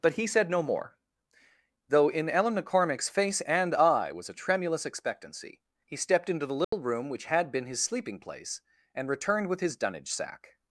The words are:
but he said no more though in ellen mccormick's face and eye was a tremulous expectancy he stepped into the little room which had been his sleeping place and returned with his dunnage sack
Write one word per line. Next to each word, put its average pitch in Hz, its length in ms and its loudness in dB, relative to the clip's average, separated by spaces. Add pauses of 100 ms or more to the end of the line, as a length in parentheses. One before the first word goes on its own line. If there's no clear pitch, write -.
but 160 120 4
he 220 140 -2
said 208 220 2
no 175 140 2
more 123 340 -2 (920)
though 147 200 8
in 160 200 0
ellen 202 260 2
mccormick's 180 540 2
face 196 320 0
and 170 340 0
eye 135 360 6
was 85 180 -10
a 98 40 -12
tremulous 175 520 -2
expectancy - 760 -10 (240)
he - 100 -12
stepped 180 340 2
into 160 160 -2
the 135 100 -4
little 175 240 -2
room 123 300 -2
which - 160 -8
had 160 260 0
been 127 140 -4
his 127 180 -4
sleeping 160 360 -6
place - 420 -12 (340)
and 135 120 -6
returned 196 400 0
with 180 120 -2
his 175 180 -2
dunnage 87 340 -4
sack - 440 -10 (140)